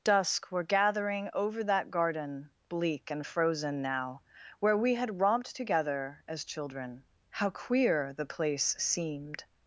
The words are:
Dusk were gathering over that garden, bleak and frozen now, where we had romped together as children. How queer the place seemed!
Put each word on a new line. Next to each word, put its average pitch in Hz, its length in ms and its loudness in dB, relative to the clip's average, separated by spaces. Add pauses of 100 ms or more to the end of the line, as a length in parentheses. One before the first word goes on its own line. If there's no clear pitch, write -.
Dusk - 480 4
were 180 120 0
gathering 202 680 2
over 214 320 -2
that 202 280 2
garden, 151 580 -2 (200)
bleak 170 420 -2
and 147 180 -4
frozen 151 560 0
now, 131 400 -4 (380)
where 208 180 4
we 247 160 4
had 233 260 -2
romped 220 360 2
together 147 720 0
as 160 160 -6
children. 135 600 -8 (260)
How 202 200 -2
queer 170 640 2
the 147 120 -4
place 151 520 0
seemed! 151 680 -4 (220)